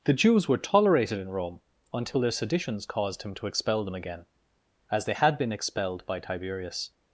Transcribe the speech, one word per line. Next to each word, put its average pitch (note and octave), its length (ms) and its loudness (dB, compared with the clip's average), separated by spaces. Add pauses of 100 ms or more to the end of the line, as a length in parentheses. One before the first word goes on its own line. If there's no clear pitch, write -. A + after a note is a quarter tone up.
The C#3+ 80 6
Jews G#3+ 340 6
were C3 100 4
tolerated E3 600 4
in F#2+ 100 -8
Rome F2+ 320 -4 (320)
until A#2+ 280 -2
their A#2+ 100 2
seditions A2+ 560 -4
caused G2+ 340 -4
him G2+ 140 -10
to - 100 -10
expel G#2+ 400 -2
them F#2+ 80 -6
again, F2+ 320 -8 (640)
as G#2+ 160 -2
they G#2+ 80 -2
had D3+ 240 4
been A#2+ 160 -2
expelled F#2+ 540 -4
by F#2 160 -6
Tiberius. F#2 680 -8 (220)